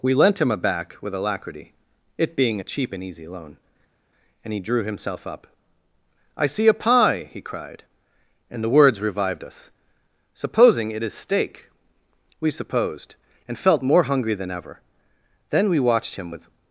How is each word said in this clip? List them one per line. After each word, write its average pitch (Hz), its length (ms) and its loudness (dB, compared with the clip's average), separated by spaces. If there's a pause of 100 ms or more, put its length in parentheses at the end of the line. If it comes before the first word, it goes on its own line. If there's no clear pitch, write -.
We 131 120 2
lent 180 260 4
him 139 80 2
a 110 80 0
back 87 420 -4
with 101 140 -8
alacrity, 95 600 -6 (440)
it 165 180 -2
being 117 240 0
a 95 60 -6
cheap 123 320 -6
and 92 100 -8
easy 82 240 -12
loan, 80 300 -12 (840)
and 107 120 -6
he 104 60 -4
drew 113 220 0
himself 98 460 -6
up. 80 180 -12 (920)
"I 147 80 0
see 214 220 0
a 214 60 6
pie!" 208 560 2
he 101 120 -12
cried, 78 420 -12 (640)
and 117 140 -6
the 113 100 0
words 135 280 6
revived 95 420 -2
us. - 260 -18 (600)
"Supposing 139 600 4
it 110 120 -4
is 110 100 -4
steak!" - 520 -4 (760)
We 160 100 0
supposed, 104 680 -4 (340)
and 120 80 -6
felt 160 240 4
more 147 220 4
hungry 120 300 0
than 92 160 -6
ever. 87 300 -10 (680)
Then 196 180 2
we 170 120 2
watched 120 360 0
him 87 160 -8
with 82 180 -12 (220)